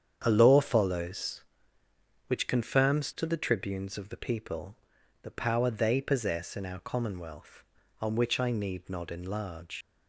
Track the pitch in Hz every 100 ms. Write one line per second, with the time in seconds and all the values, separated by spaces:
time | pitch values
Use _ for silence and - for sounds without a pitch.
0 | _ _ 117 107 120 139 - 117 98 87
1 | 87 92 - - _ _ _ _ _ _
2 | _ _ _ 127 - 127 - 135 135 147
3 | 143 - 160 160 - 104 98 98 98 -
4 | 98 - - 113 - 82 85 - _ _
5 | _ _ - - 120 117 123 110 110 131
6 | - 135 107 85 90 107 95 92 - 127
7 | 117 92 82 76 - - _ _ _ _
8 | 110 110 120 - 127 113 101 90 - 92
9 | 85 87 90 104 98 82 87 - - _